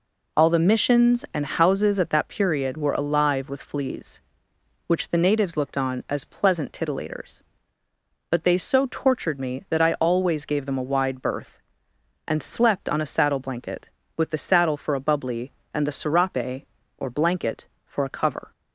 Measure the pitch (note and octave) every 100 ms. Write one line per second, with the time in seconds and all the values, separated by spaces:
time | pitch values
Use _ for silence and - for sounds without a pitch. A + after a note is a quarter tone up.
0 | _ _ _ - D#3+ E3 E3+ A3+ - A#3+
1 | A#3+ A#3+ - - F#3+ - F3 G3 G#3 G3
2 | E3+ D#3 - - F#3+ D3 C3 C3+ D3 -
3 | D3 D3 D3 C#3 C3+ C#3 - D3 C3+ -
4 | - - _ _ _ _ _ _ - -
5 | - E3+ F3+ G#3 F#3 E3 C#3+ - C3 B2+
6 | - C#3+ - - G3 F3+ G3 - D#3+ C#3
7 | D#2 - - - _ _ _ _ _ _
8 | _ _ _ E3+ F#3 F3+ - C4+ C#4 -
9 | C4+ B3+ F3 C#3 C3 B2+ - D#3+ E3 -
10 | E3+ F#3 F#3 D#3 - D3 C3+ C3+ B2+ C3+
11 | C3+ C3 B2 A2 C3 _ _ _ _ _
12 | _ _ - D#3 - - A#3 F#3+ - D3+
13 | D3+ - D3 C#3 C3 B2 - G2 - _
14 | _ - D#3+ D#3 - F3 E3+ D3 - C#3
15 | C#3 D3+ C3+ A#2 B2+ _ _ - D3 -
16 | D#3 E3 F#3 B2+ B2 C3 _ _ _ _
17 | C#3 B2+ E3 F3+ A2+ - - _ _ -
18 | C3+ - D3+ - - _ _